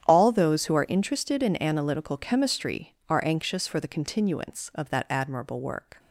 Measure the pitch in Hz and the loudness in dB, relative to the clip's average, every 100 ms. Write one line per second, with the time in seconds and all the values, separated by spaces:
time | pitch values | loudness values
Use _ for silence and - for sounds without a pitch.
0 | - 165 220 220 160 156 - 156 - 185 | 8 8 8 4 2 2 2 0 2 0
1 | 196 285 - 277 254 175 156 151 147 147 | 0 -4 -2 -2 0 0 0 0 -2 -4
2 | - 139 - 247 269 - 131 73 - _ | -4 -8 -2 0 0 -2 -4 -6 -10 _
3 | _ 156 151 160 - 180 - 156 147 - | _ 0 2 0 -2 -4 -2 -4 -2 -4
4 | 147 - 208 147 - - - - 143 131 | -2 0 0 0 -4 -10 -10 -8 -4 -4
5 | - 135 135 131 123 123 131 - _ - | -2 -4 -2 -6 -8 -8 -6 -8 _ -20
6 | _ | _